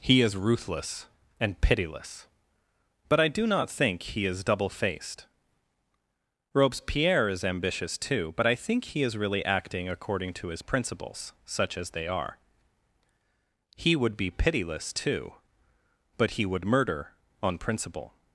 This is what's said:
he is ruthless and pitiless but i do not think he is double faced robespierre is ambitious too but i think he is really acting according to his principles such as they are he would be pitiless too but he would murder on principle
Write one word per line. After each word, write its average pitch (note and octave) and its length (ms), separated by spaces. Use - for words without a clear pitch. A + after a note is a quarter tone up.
he C3 180
is G#2+ 140
ruthless G2 720
and G#2 180
pitiless E2 640
but D3+ 100
i D#3+ 80
do G#3+ 180
not F#3+ 220
think G2 340
he - 220
is F#2 200
double G2 260
faced - 560
robespierre C#3 760
is F#2+ 160
ambitious F2+ 540
too E2+ 400
but A2 80
i A#2+ 100
think A#3 300
he - 160
is A2+ 160
really G2+ 260
acting F#2 460
according F#2 440
to - 140
his E2 140
principles - 720
such - 300
as F2+ 140
they E2 160
are F2 320
he E3 200
would A#2 200
be F#2+ 140
pitiless F2 640
too G2+ 380
but A2 220
he A2 80
would F#2 200
murder G#2 480
on F2+ 160
principle F#2 580